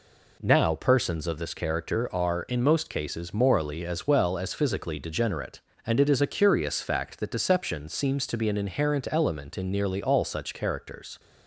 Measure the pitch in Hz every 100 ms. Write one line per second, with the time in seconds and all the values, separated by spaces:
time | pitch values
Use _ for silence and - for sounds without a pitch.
0 | _ _ _ _ 98 151 92 80 - 127
1 | - 82 78 78 82 - 80 80 - 92
2 | 123 92 87 87 - 123 127 160 - -
3 | 78 85 85 101 131 101 76 78 85 85
4 | - 143 90 90 92 - 139 101 - 78
5 | 82 82 117 80 - - _ _ - 113
6 | 143 127 139 - 202 120 76 - - 69
7 | 73 - 104 113 - 180 - 78 76 -
8 | 139 139 - 110 110 101 98 - 147 147
9 | - 160 135 76 71 - 92 98 101 95
10 | 117 135 - 78 71 - 104 71 - -
11 | - - _ _